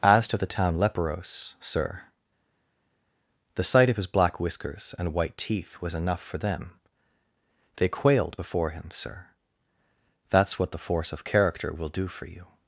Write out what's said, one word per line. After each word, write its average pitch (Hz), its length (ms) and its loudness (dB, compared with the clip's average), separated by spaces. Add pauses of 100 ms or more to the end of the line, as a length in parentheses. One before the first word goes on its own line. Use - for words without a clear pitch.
As 107 260 8
to 110 80 0
the 92 100 -2
town 90 300 0
leperos, 87 800 -2
sir, - 420 -4 (1500)
the 92 80 0
sight 127 260 6
of 117 60 2
his 95 120 -2
black 90 340 2
whiskers - 580 -6
and 87 140 -2
white 82 240 -2
teeth - 420 -4
was 85 160 -6
enough 87 260 -2
for - 160 -10
them. 90 340 -4 (1080)
They 92 100 2
quailed 110 500 2
before 85 360 -2
him, 78 200 -12
sir. - 360 -8 (1040)
That's 95 280 4
what 90 120 0
the - 120 -12
force 82 300 -2
of - 120 -12
character 85 500 0
will 80 140 -6
do 92 180 -4
for - 180 -12
you." 90 240 -18 (180)